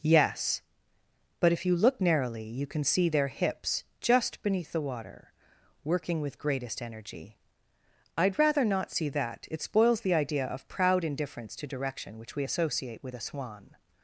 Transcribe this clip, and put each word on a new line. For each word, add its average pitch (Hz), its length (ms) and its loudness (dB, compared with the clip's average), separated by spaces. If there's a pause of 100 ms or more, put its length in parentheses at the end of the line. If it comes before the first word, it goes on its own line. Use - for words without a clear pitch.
'Yes, 151 600 2 (760)
but 170 120 6
if 170 140 -2
you 180 100 4
look 202 260 4
narrowly 131 420 2
you 120 220 -4
can 151 180 -4
see 180 240 2
their 147 200 2
hips - 560 -4 (160)
just - 420 2
beneath 190 300 -2
the 160 100 0
water, 120 500 -8 (520)
working 165 380 -2
with 143 180 -6
greatest 135 420 -4
energy.' 110 560 -10 (800)
'I'd 190 220 2
rather 302 260 4
not 196 260 0
see 151 180 -2
that, 131 400 -4
it 156 120 -6
spoils 226 400 4
the 185 120 0
idea 147 320 2
of - 220 -8
proud 185 360 2
indifference 139 520 -6
to - 120 -10
direction 131 500 -6
which 113 180 -12
we 143 80 -2
associate 135 600 -4
with 127 100 -8
a 117 60 -10
swan. 113 560 -10 (280)